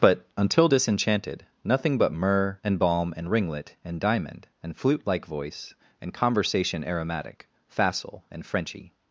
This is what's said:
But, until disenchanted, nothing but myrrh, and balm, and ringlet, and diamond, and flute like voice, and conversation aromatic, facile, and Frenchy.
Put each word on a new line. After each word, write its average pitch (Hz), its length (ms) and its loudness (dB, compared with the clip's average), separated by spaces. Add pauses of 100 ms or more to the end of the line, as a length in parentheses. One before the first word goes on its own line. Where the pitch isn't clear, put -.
But, 92 240 6 (100)
until 101 320 4
disenchanted, 107 800 0 (200)
nothing 135 340 2
but 82 140 4
myrrh, 98 500 0
and 98 160 0
balm, 87 380 2
and 85 120 -6
ringlet, 85 540 -2
and 85 160 -6
diamond, 95 480 -2 (160)
and 82 140 -8
flute 147 280 0
like 92 220 -2
voice, 76 500 -8 (280)
and 90 100 -8
conversation 98 720 0
aromatic, 82 640 -6 (180)
facile, - 640 -2
and - 140 -10
Frenchy. - 480 -4 (180)